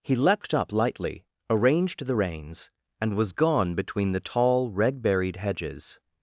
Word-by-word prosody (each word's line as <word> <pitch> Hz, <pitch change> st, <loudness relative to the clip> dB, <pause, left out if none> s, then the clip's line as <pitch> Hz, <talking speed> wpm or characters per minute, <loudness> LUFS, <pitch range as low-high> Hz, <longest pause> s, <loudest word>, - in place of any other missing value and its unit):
He 135 Hz, -, +1 dB
leapt 185 Hz, +8 st, +2 dB
up 145 Hz, -8 st, 0 dB
lightly, 110 Hz, +3 st, -1 dB, 0.2 s
arranged 140 Hz, -, +2 dB
the 130 Hz, -1 st, -1 dB
reins, 80 Hz, -7 st, -3 dB, 0.3 s
and 110 Hz, -2 st, -1 dB
was 105 Hz, -3 st, +1 dB
gone 145 Hz, -, +2 dB
between 100 Hz, +2 st, -2 dB
the 95 Hz, -, -1 dB
tall 125 Hz, 0 st, +2 dB
red 115 Hz, +6 st, 0 dB
berried 95 Hz, -3 st, +1 dB
hedges. 100 Hz, -2 st, -3 dB
110 Hz, 155 wpm, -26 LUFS, 95-130 Hz, 0.3 s, leapt